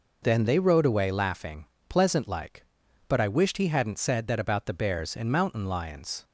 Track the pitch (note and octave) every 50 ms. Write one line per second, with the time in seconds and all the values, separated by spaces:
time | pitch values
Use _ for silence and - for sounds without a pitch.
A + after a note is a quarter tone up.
0 | _ _ _ _ - B2 A2+ A#2 A2 A2 C3+ F3+ F#3 F#3+ E3+ E3 D3+ C3+ A2 G#2
1 | G2 F#2+ F#2+ G2+ G2+ F#2+ F2 - - E2 D#2 D#2 D2 _ _ _ _ _ - F3+
2 | F#3+ F#3 - D#3 A2+ G#2+ F#2 D#2+ - - _ - _ _ _ _ _ _ _ _
3 | _ _ C#3 A#2 A2 G2+ G2+ D3 F#3+ F#3+ - - F#3+ E3+ D3+ C#3+ A#2 G#2+ G2 -
4 | - - B2+ A2+ A2+ A2 A#2+ A2 A2+ - G#2 G2+ _ - G2 - G#2+ G2+ F2+ E2
5 | D#2+ - - A#2 A2+ A2+ C3 E3 F#3+ F#3 - A2 G2 F#2+ F#2 F2 E2 D#2+ D2+ C#2+
6 | - - - - - _